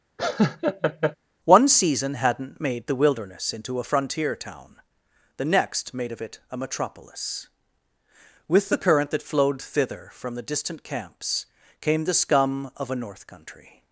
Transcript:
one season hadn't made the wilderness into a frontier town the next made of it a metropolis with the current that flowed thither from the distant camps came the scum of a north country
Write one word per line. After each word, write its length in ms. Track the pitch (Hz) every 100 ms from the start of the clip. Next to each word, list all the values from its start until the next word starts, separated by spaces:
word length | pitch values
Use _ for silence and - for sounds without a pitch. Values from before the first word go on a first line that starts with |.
| _ - - - 180 - - - 156 - 151 - _ _
one 220 | - 190 269
season 480 | - 175 127 135
hadn't 460 | 131 127 120 135 -
made 260 | 151 120 -
the 80 |
wilderness 580 | 127 147 123 98 90 -
into 280 | 110 110 127
a 20 |
frontier 540 | 117 139 135 - 151 -
town 400 | - - - - _ _ _ _ _ -
the 60 |
next 480 | 143 185 113 - -
made 200 | 127 120
of 80 | 117
it 180 | 113 - _
a 60 | 127
metropolis 920 | 131 - 120 - 64 - - - - _ _ _ _ _ _ _ - _ -
with 220 | 180 -
the 80 | 302
current 340 | 185 151 147
that 120 | 147
flowed 380 | - 147 139 135
thither 500 | - 151 135 92 87
from 240 | - 127 120
the 60 |
distant 420 | 113 147 - 165
camps 600 | - 131 87 _ - - - _ _ _
came 240 | 156 156
the 100 | 160
scum 560 | 170 - 139 135 135 135 -
of 140 | 131
a 40 |
north 320 | 131 110 92 -
country 540 | 87 78 80 - _ _